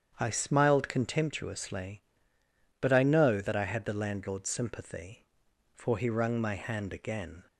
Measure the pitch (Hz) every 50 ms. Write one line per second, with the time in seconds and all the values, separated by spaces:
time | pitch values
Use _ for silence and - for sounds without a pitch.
0 | _ _ _ - 117 113 - - - - 147 143 143 147 143 139 - - - 131
1 | 117 - - 156 156 151 - - 101 92 95 - - - 104 95 92 95 104 -
2 | _ _ _ _ _ _ _ _ _ _ _ _ _ _ _ _ - 131 131 127
3 | 131 139 151 160 156 131 107 101 98 - 104 104 101 92 107 117 101 - 104 104
4 | 104 104 101 98 92 101 95 98 - - - - 123 110 - - - - - 90
5 | 85 92 110 _ _ _ _ _ _ _ _ _ _ _ _ - - 123 120 95
6 | 123 120 110 113 117 117 120 117 113 107 101 92 - - 113 107 104 92 - -
7 | - 120 110 110 90 80 82 90 - _ _